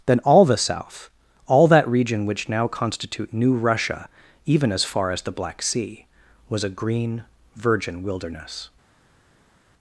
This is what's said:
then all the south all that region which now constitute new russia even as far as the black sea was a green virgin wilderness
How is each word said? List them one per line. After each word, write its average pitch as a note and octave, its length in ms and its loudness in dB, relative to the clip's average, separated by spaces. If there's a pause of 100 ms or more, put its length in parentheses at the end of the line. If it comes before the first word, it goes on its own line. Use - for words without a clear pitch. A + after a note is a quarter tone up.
then B2 120 4
all E3+ 260 8
the A#2+ 120 2
south - 520 -8 (380)
all D3 200 6
that D#3 200 6
region A#2 380 0
which G#2 240 -4
now A2+ 180 -2
constitute - 680 -6
new A#2+ 200 2
russia A2+ 560 -2 (360)
even C#3+ 260 2
as F#2 120 -2
far F#2+ 280 -2
as F2+ 100 -6
the - 100 -8
black F2+ 300 -8
sea G#2+ 440 -6 (440)
was G#2+ 140 -2
a G2+ 60 -2
green A2+ 540 -4 (320)
virgin G#2+ 460 -2
wilderness F2 720 -10 (1080)